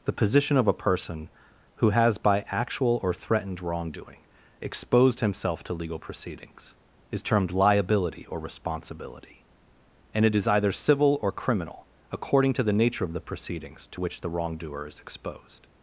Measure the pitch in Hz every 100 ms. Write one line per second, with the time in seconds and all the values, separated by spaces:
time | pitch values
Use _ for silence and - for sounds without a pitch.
0 | - - 104 135 - 139 107 - - 92
1 | - 80 85 _ _ _ _ - 110 110
2 | 117 104 104 101 - 98 123 - 123 120
3 | 95 85 - 110 98 87 87 85 85 73
4 | - - _ _ _ _ - - - 123
5 | 131 120 110 95 92 82 - 85 82 80
6 | - 80 87 76 - - - - _ _
7 | _ 110 - 110 92 92 98 104 92 107
8 | 87 82 - 82 80 - - 80 - 80
9 | 67 62 - - _ _ _ _ _ _
10 | _ 110 110 107 104 104 101 - - 139
11 | 143 143 101 - - 107 80 - - _
12 | _ - - 139 135 131 107 104 120 -
13 | 85 82 - 87 - 85 73 - - -
14 | 90 - 87 85 82 82 80 71 73 -
15 | - - - 73 - - _ _